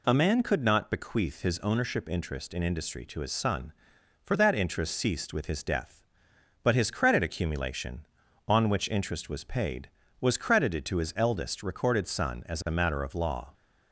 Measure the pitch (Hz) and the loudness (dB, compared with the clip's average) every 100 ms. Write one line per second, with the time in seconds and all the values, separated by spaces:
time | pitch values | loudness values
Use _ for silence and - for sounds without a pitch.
0 | - 127 175 240 - 190 113 107 - 110 | 4 4 6 4 4 4 6 4 2 -4
1 | - 120 82 - 95 87 104 113 123 - | -2 0 0 0 -2 0 0 0 0 -2
2 | - 87 - 67 - 87 87 82 - 69 | -2 -2 -2 -8 -6 -2 0 0 -4 -10
3 | 60 80 69 - 127 78 71 - _ _ | -8 -6 -6 -2 -2 -2 -6 -16 _ _
4 | _ _ - 170 214 131 87 - 80 - | _ _ -4 4 4 4 0 0 -4 -2
5 | 113 78 - 80 76 76 - 69 - - | -2 -2 -4 -6 -4 -4 -2 -2 -4 -20
6 | _ _ _ _ _ _ - 120 107 - | _ _ _ _ _ _ 2 2 0 2
7 | 254 208 85 - 82 73 65 - 62 64 | 4 4 0 -2 -2 -2 -4 -6 -8 -10
8 | - _ _ _ - 107 110 101 - 104 | -16 _ _ _ 2 2 4 0 0 -2
9 | - 82 - 73 - 127 90 64 - _ | -2 -6 -6 -8 -4 -4 -2 -4 -10 _
10 | _ _ 127 - - 226 127 82 - 92 | _ _ 0 0 2 2 2 -2 -2 -2
11 | 82 98 117 101 67 - 98 - 123 117 | -2 0 0 0 -6 -6 -8 -2 0 0
12 | - - 69 60 - 80 82 82 87 71 | -2 -4 -4 -4 -8 -6 -2 0 2 0
13 | 69 85 82 64 - _ _ _ _ | -4 -2 -2 -2 -8 _ _ _ _